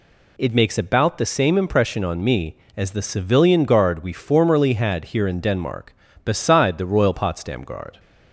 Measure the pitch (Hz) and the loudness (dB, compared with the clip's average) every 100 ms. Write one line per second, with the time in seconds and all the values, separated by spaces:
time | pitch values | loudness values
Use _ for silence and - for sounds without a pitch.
0 | _ _ _ - 127 117 110 - 90 123 | _ _ _ -4 -2 2 2 0 0 2
1 | 156 - 120 - 139 190 190 139 113 113 | 2 0 -6 0 0 2 2 0 0 -2
2 | 90 85 107 117 78 - _ - 95 104 | -4 -2 0 0 -2 -10 _ -8 -6 -6
3 | - 107 92 127 175 175 131 113 92 82 | -6 -6 0 4 4 4 4 4 4 0
4 | 90 87 - 147 170 151 139 113 113 87 | -8 -10 0 2 4 2 2 0 -2 -4
5 | - 117 98 90 104 95 78 50 - _ | -4 -2 -2 -2 -2 -2 -4 -10 -16 _
6 | _ - - 107 - 165 107 82 90 104 | _ -10 -6 -4 2 4 2 -2 -2 2
7 | 101 90 95 82 - 64 64 - 50 - | 2 0 -6 -6 -10 -12 -12 -14 -14 -20
8 | _ _ _ | _ _ _